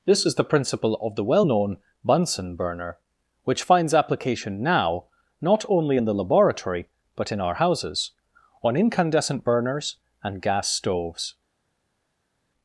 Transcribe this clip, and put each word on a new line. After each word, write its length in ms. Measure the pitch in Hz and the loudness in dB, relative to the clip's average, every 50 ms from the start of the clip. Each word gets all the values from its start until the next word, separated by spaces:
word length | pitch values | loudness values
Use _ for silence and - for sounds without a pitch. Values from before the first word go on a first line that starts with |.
| _ | _
This 200 | - 202 202 - | 2 2 4 2
is 100 | 135 - | 0 0
the 80 | - 127 | 0 0
principle 540 | - - 147 127 - - - - 113 107 - | 2 2 0 0 -2 -4 -2 -2 -2 -2 -2
of 140 | - 113 104 | -4 -6 -4
the 80 | - 101 | -2 0
well 220 | 107 147 202 | 2 2 2
known 360 | 214 156 117 104 101 101 95 - _ _ _ _ - | 4 4 2 2 0 0 -4 -8 _ _ _ _ 0
Bunsen 500 | 110 131 165 180 - - - 95 90 87 | 2 2 2 2 -2 -4 -6 -6 -8 -6
burner, 440 | 85 92 87 85 87 87 87 85 _ _ _ _ _ _ _ _ _ _ | -4 -4 -4 -4 -6 -8 -10 -10 _ _ _ _ _ _ _ _ _ _
which 180 | 123 135 - | -2 -2 -2
finds 300 | - - 185 180 165 151 | 4 4 4 4 4 4
application 680 | 156 151 - - 143 - - 135 117 - - 110 98 101 | 2 2 2 2 -4 -2 -2 -4 -4 -2 -4 -8 -6 -4
now, 420 | 117 160 180 147 95 82 85 90 - _ _ _ _ _ _ _ | -2 0 0 2 2 0 -2 -4 -8 _ _ _ _ _ _ _
not 240 | 139 165 214 214 - - | 0 2 2 2 2 0
only 300 | 202 170 160 143 135 | 0 2 2 2 2
in 100 | 127 113 | 2 2
the 100 | 110 104 | 0 0
laboratory 720 | 101 92 92 139 190 208 160 - - - - 90 87 87 _ _ _ _ _ _ | -2 0 2 4 4 4 4 2 -2 -6 -4 -4 -4 -6 _ _ _ _ _ _
but 160 | - 113 - | -8 -6 -4
in 100 | 113 101 | -4 -2
our 140 | 92 87 85 | -2 -2 0
houses, 560 | - 160 180 165 - - 85 85 - - - _ _ _ _ _ _ _ _ _ _ | 0 0 0 0 -2 -4 -6 -6 -6 -6 -6 _ _ _ _ _ _ _ _ _ _
on 120 | - 117 117 | -2 0 2
incandescent 680 | 151 220 233 - - 170 160 151 151 - - 143 120 - | 4 2 2 2 2 0 2 2 0 0 0 -4 -2 0
burners 520 | 120 120 120 120 123 135 147 147 - - _ _ _ _ _ | 0 2 2 0 -2 -4 -4 -6 -8 -10 _ _ _ _ _
and 180 | - 104 98 92 | -8 -8 -8 -4
gas 280 | - 104 98 101 - - | -2 0 0 0 -2 -2
stoves. 680 | - - - 113 92 87 85 82 82 - - - - _ _ _ _ _ _ _ _ _ _ _ _ _ _ _ _ _ _ _ _ _ _ _ _ _ | -6 -2 -2 -2 -2 0 -2 -4 -8 -8 -10 -10 -10 _ _ _ _ _ _ _ _ _ _ _ _ _ _ _ _ _ _ _ _ _ _ _ _ _